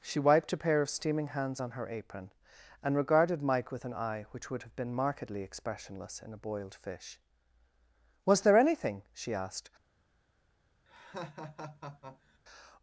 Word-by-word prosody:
She - - -5
wiped 150 +2 +6
a 185 - 0
pair 155 -1 +3
of 145 - -1
steaming 150 0 -1
hands 135 -2 -4
on 125 -2 -5
her 115 -1 -8
apron, 100 -4 -10 0.5
and 140 0 0
regarded 155 +3 +4
Mike 130 -1 0
with 125 - -8
an 125 -2 -7
eye 110 -2 -5
which 125 +2 -12
would 125 - -5
have 115 - -18
been 120 -2 -5
markedly 130 -6 -3
expressionless 95 0 -10
in 110 - -14
a 105 - -17
boiled 100 -3 -7
fish. - - -12 1.1
'Was 195 0 +7
there 210 0 +9
anything?' 240 - +3
she 115 - -6
asked 95 -2 -6
130 Hz, 145 wpm, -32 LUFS, 110-150 Hz, 1.1 s, there